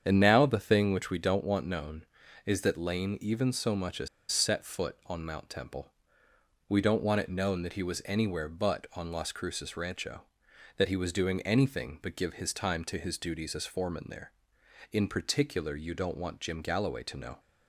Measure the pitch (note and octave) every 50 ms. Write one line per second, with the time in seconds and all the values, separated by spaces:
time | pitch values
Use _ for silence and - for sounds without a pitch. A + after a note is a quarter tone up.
0 | _ F#2 G2 G2 G2+ G2+ G#2+ A#2+ D3 C#3 A2+ G2+ - - A2 G#2 G#2 G2+ F#2+ F#2
1 | - - F#2+ F2 F2 F#2 F#2+ G2+ - F#2 G2+ F#2+ - F2 F#2 E2 C#2+ D2+ D#2 D#2+
2 | - _ _ - - - - - _ G2+ G2+ F#2 - G2+ - E2 E2+ F2 F2 F2+
3 | F#2 G2 G2+ - - G#2 A2 A2+ C3 B2+ B2 - - A#2 G#2 G2 F#2 F2 - -
4 | - - _ _ _ - - - - - G#2 - - - - - F2+ - - _
5 | _ - F2+ E2 E2 D#2+ D#2 - - _ - - C2+ C#2 - C2+ C#2 - _ _
6 | _ _ _ _ _ _ _ _ _ _ _ _ _ _ G2+ G2+ F#2+ G#2+ G#2+ -
7 | - G#2+ G#2 G#2 - - F2+ F2+ F#2+ G2+ F#2+ F2+ F2 F2+ - G2+ F#2 F2 E2+ -
8 | - - G2 G#2+ A2+ G2+ F2 D#2+ D2+ D2+ E2 E2+ G#2 G2+ E2+ - - - - -
9 | E2 E2+ E2+ E2 E2+ - - - F2+ F2+ - - F2 - - E2+ E2+ F2+ F#2 -
10 | - - - - - _ _ _ _ _ - - - - _ - G2 F#2 G2 F#2+
11 | F2+ F2 F2 G2+ F#2 F#2 F#2+ F#2 - - G#2+ B2+ C#3 C3 - - B1 A#1+ D#2 -
12 | - F#2 - - F2+ E2+ - - F#2 - - - - F#2+ F2 E2 E2 - - D#2+
13 | D#2 F2 E2 - - F2 D#2+ D#2 D#2+ D2+ - D#2 - - - F#2 F#2 F2 E2+ D2+
14 | - - - - - - _ _ _ _ _ _ _ _ - - - _ - G#2+
15 | G2+ F#2+ - G2 - - - C#3+ C#3+ C#3+ - F#2 D#2 D#2 C#2+ D2 D#2+ E2 E2+ -
16 | F#2 F2 - D2 F2 E2 E2 - - - E2 E2 D#2+ - E2 G2 G#2 F2 C2 A#1+
17 | - - - C2+ A#1+ B1 B1 - _ _ _ _ _